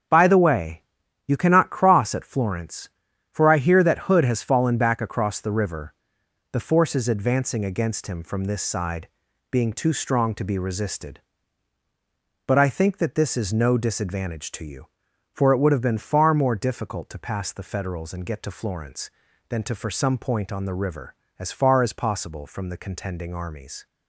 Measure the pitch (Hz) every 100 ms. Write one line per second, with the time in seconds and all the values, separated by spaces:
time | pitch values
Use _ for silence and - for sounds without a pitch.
0 | _ 160 180 185 170 117 80 80 _ _
1 | _ _ - 139 180 180 - - 190 170
2 | 113 101 - 135 113 87 82 - - _
3 | _ _ _ - 156 156 135 185 170 -
4 | - 185 127 113 - 127 123 117 117 117
5 | 110 - 107 - 107 107 101 82 76 _
6 | _ _ _ _ _ 120 - 160 165 139
7 | 117 104 107 127 131 117 98 92 113 110
8 | - 85 82 98 98 101 - 95 85 85
9 | - _ _ _ _ 127 117 - 160 151
10 | - 127 113 107 92 95 92 92 101 -
11 | 73 - _ _ _ _ _ _ _ _
12 | _ _ _ _ - 131 139 - 196 -
13 | 160 - 156 127 98 110 120 123 113 -
14 | 98 95 95 80 - - 78 67 - _
15 | _ _ _ - 135 131 147 139 120 110
16 | - 151 156 156 135 110 127 - 110 90
17 | - - - 104 95 - - 104 92 87
18 | 80 90 87 87 - - 110 87 71 -
19 | - _ _ _ _ 117 - 117 110 -
20 | 135 131 - 113 98 98 98 92 98 78
21 | 62 _ _ _ 95 - 131 131 120 -
22 | 117 101 85 76 73 - 92 87 - 90
23 | 98 87 85 87 85 76 65 - - _